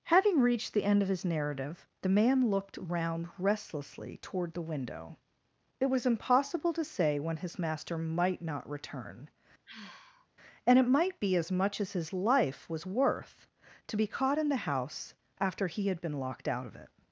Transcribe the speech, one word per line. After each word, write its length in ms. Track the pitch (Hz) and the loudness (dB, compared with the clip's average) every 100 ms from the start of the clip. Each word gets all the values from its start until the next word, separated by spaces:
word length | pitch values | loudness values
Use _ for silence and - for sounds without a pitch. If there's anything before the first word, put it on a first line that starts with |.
Having 340 | - 349 403 339 | 6 4 6 4
reached 340 | 240 240 - | 4 2 0
the 100 | 214 | 0
end 180 | 202 202 | 4 4
of 60 | 190 | 2
his 180 | 185 | 0
narrative, 640 | 180 160 147 139 139 175 - _ | 0 0 -2 -4 -6 -8 -18 _
the 80 | 185 | 2
man 400 | 196 233 269 240 | 4 4 4 2
looked 280 | 196 196 - | 0 -2 -10
round 460 | 165 175 165 165 170 - | -4 -2 -2 -4 -6 -2
restlessly 800 | 190 214 - 147 139 - - - | 0 0 -4 -8 -8 -12 -12 -10
toward 320 | - 190 170 | -6 -4 -4
the 80 | 175 | -4
window. 560 | 160 147 127 80 117 165 _ _ _ _ _ _ | -4 -4 -4 -8 -12 -16 _ _ _ _ _ _
It 100 | 262 | 0
was 160 | 254 | 2
impossible 680 | 254 226 - 254 277 - 339 | 2 0 4 4 4 -2 0
to 100 | 339 | -2
say 360 | 311 - 156 147 | -4 0 2 2
when 180 | 160 160 | -2 -4
his 200 | 175 - | -4 -2
master 400 | 165 156 - 165 | -2 -4 -4 -4
might 440 | 165 165 185 180 | -2 0 0 0
not 280 | 165 143 - | -4 -6 -6
return, 600 | 143 - 135 107 98 156 _ _ _ - 226 202 - - _ _ _ - - | -10 -8 -10 -10 -12 -16 _ _ _ -20 -16 -16 -18 -20 _ _ _ -20 -2
and 140 | - 247 | 6 6
it 80 | 254 | 6
might 320 | 277 370 - | 4 2 0
be 160 | 196 | 0
as 160 | 180 165 | 2 2
much 300 | 185 202 - | 0 0 0
as 120 | 196 | -2
his 200 | 180 160 | -2 -4
life 560 | 185 202 269 147 - - | -2 2 2 2 -4 -6
was 180 | 160 185 | -6 -4
worth 600 | 208 269 87 - - _ _ - - - | 0 0 0 -8 -20 _ _ -20 -20 -6
to 100 | 214 | -2
be 100 | 220 | -2
caught 320 | - 269 294 | 0 0 2
in 100 | 302 | 0
the 80 | 262 | 0
house 560 | - 135 131 - - _ _ _ | 0 -2 -2 -8 -14 _ _ _
after 260 | 190 - 185 | -4 0 -4
he 200 | - 196 | 0 -2
had 120 | 175 | -2
been 200 | 160 147 | -2 -2
locked 280 | 131 127 - | -4 -4 -4
out 200 | 123 127 | -4 -6
of 80 | |
it. 140 | 101 69 _ _ | -12 -18 _ _